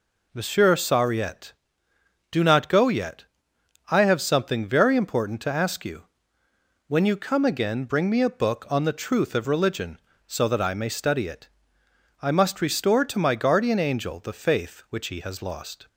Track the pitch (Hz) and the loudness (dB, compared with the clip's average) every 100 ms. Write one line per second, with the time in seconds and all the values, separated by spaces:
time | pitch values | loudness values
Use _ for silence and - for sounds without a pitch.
0 | _ _ _ 123 - - 202 175 - 127 | _ _ _ -12 -4 4 4 4 2 2
1 | 123 113 92 - - _ _ _ _ _ | 2 0 -4 -8 -20 _ _ _ _ _
2 | _ _ _ 165 165 151 - 190 254 139 | _ _ _ 2 6 4 6 4 4 0
3 | 82 - _ _ _ _ _ _ - 175 | -4 -10 _ _ _ _ _ _ 0 4
4 | 202 170 - 139 - 120 104 131 233 262 | 4 4 2 0 2 -4 0 2 4 2
5 | 202 127 104 113 147 143 180 - 95 78 | 0 -2 -2 -4 -4 -2 -4 -4 -10 -12
6 | _ _ _ _ _ _ _ _ _ 147 | _ _ _ _ _ _ _ _ _ 0
7 | 202 196 - 277 277 131 107 117 131 143 | 2 0 -2 0 0 0 -2 -4 -2 -2
8 | 185 233 254 - 110 117 - 143 156 151 | 0 0 0 0 -2 -2 -2 -2 -2 -4
9 | - 247 139 120 117 151 190 - 87 80 | -2 -2 0 -2 -2 0 0 -2 -10 -12
10 | _ _ _ - 117 113 92 95 113 - | _ _ _ -2 0 2 -2 -2 -6 -4
11 | 147 143 90 78 - _ _ _ _ _ | -2 -2 -4 -10 -18 _ _ _ _ _
12 | _ _ 139 160 190 - 160 - 196 233 | _ _ 0 2 2 0 -4 0 2 2
13 | 269 208 151 117 131 175 240 214 151 123 | 0 0 0 2 2 2 2 0 0 -2
14 | 92 87 - - - 147 87 - _ 113 | -6 -8 -12 -4 0 0 -2 -18 _ -10
15 | - 90 95 95 95 78 - - - | -8 -10 -10 -8 -8 -10 -12 -18 -20